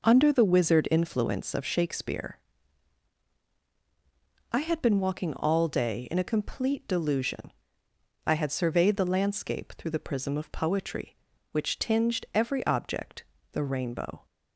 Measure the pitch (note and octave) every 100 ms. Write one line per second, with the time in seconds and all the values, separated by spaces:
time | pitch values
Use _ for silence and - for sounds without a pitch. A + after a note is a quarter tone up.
0 | - B3+ D4 C#4 G3+ F3+ E3+ D#3+ - D#3+
1 | E3+ B2+ A#2 - - - - - E3+ -
2 | - - - - _ _ _ _ _ _
3 | _ _ _ _ _ _ _ _ _ _
4 | _ _ _ _ _ B3+ D#4+ E4 A#3 G3+
5 | F#3+ F#3 E3+ - D3+ D#3+ E3 D#3 A#2+ G#2+
6 | B2+ F3 F3+ G#3+ - - C4 C#4 - F3+
7 | D3+ C#3 C3 - - _ _ _ _ _
8 | _ _ - D#3 D3+ - E3+ E3 F#3 G3
9 | F3+ F#3 G3+ G3+ - A#2 - - E3 D3+
10 | - C3+ C#3 C#3+ - - E3 G3 - -
11 | - _ _ _ _ D#3 - - - A3
12 | A#3 A#3 - G#3 A#3 C4+ - C3 - -
13 | - - - _ _ D#3 C#3+ C3 B2 A#2+
14 | - - _ _ _